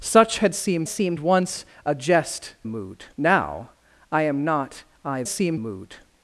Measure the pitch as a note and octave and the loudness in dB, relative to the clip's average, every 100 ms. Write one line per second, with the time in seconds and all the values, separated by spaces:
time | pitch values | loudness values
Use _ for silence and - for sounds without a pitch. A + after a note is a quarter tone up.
0 | - A3+ A3+ - G3+ F#3+ - E3+ D#3+ - | 6 6 6 2 0 0 -2 -2 -2 -2
1 | F#3 E3 D#3 F#3 F3+ - - - - C#3+ | -2 0 2 2 2 -6 -14 -6 -4 -2
2 | C3+ E3+ - - - - A2 A2+ F#2+ G2 | 4 2 2 -10 -12 -14 -10 -8 -10 -14
3 | - - D#3 F#3 D#2 D2 A#2+ _ _ _ | -16 -2 2 2 0 -8 -12 _ _ _
4 | _ D#3 D3+ C#3 D3+ D#3 C3 - - _ | _ 0 2 0 0 0 -2 -10 -20 _
5 | C#3+ C3 A#2+ - F3+ D#3+ A2 F#2+ F#2+ - | -6 -4 -4 0 0 0 -6 -10 -14 -20
6 | _ _ | _ _